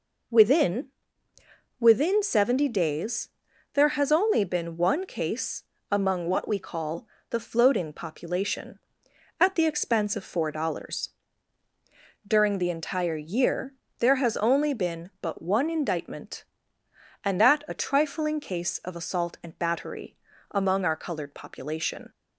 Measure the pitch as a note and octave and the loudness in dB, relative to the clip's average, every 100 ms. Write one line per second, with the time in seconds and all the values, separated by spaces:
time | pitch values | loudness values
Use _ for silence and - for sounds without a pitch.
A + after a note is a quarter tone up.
0 | _ _ _ A#3 G3 D#4+ G3 G3 - _ | _ _ _ 6 8 6 4 0 -6 _
1 | _ _ _ _ _ - _ _ A#3 G#3+ | _ _ _ _ _ -20 _ _ 6 6
2 | E4 G#4 - G#3+ G3+ B3+ C#4+ G#3+ D#3+ D3 | 4 2 2 0 2 2 0 0 0 -2
3 | G#3+ - - _ _ _ _ - D4 C#4 | -4 -8 -12 _ _ _ _ 0 0 2
4 | C#4 D#4 A4 D4+ F#3+ F3+ E3+ E3 F3 D4+ | 2 4 4 2 2 -2 -4 0 2 2
5 | F#4 - D#3+ F3+ - - _ _ _ G3+ | -4 -4 -4 -4 -6 -10 _ _ _ 0
6 | F#3+ F3+ E3+ F#3 - G3+ - E3 D#3 E3+ | 0 0 0 -2 0 -4 -4 -6 -4 -6
7 | - _ _ A#3 - A3+ B3 - D#3 - | -10 _ _ -6 -2 4 4 4 -4 -8
8 | D#3+ - D#3+ F3+ G3+ - - G3 _ _ | -10 -10 -4 -2 -2 -6 -10 -16 _ _
9 | _ _ _ _ F#4+ - D#4+ D4+ - A3+ | _ _ _ _ 2 2 0 -2 0 0
10 | G#3 G3+ - F3+ D#3 D#3 D#3+ D3 - - | 0 -4 -4 -2 -2 -2 -4 -4 -8 -10
11 | - _ _ _ _ _ _ _ _ _ | -10 _ _ _ _ _ _ _ _ _
12 | - _ G3+ G#3+ G#3 G3 F3 E3 - F#3 | -20 _ 0 2 2 2 -2 -2 -4 -2
13 | F3 D#3+ D#3 G#3+ A3+ C#3 C4+ _ _ _ | -2 -2 -4 0 2 0 -6 _ _ _
14 | A#3 C4+ B3+ - A3+ C#4 D4 A#3+ F3+ E3 | 0 2 0 2 2 2 2 0 -2 -4
15 | F3 _ F3 - E3 G#3+ D#4 D#4+ A#3+ F3 | -10 _ -8 -6 -2 0 0 -2 -2 -2
16 | - D3+ - - _ _ _ _ _ _ | -4 -10 -10 -16 _ _ _ _ _ _
17 | - _ G3 F3+ A3+ D4 - E3 - C#4 | -20 _ -4 4 4 4 -2 -8 0 2
18 | D4+ - D4+ D#4 - F3 F3 - - E3+ | 2 -2 -2 -2 -4 -4 -4 -8 -8 -8
19 | - F3+ E3+ - E3 - E3+ E3+ D#3+ - | -4 -2 -2 -6 -16 -4 -2 -2 -4 -8
20 | - _ _ - _ G3+ F#3+ F#3+ F3+ D#3 | -10 _ _ -20 _ -2 0 2 0 -2
21 | - D#3 C#3+ - D3+ - C#3 D#3+ - - | -4 -6 -6 -12 -14 -10 -6 -4 -6 -8
22 | - _ _ | -14 _ _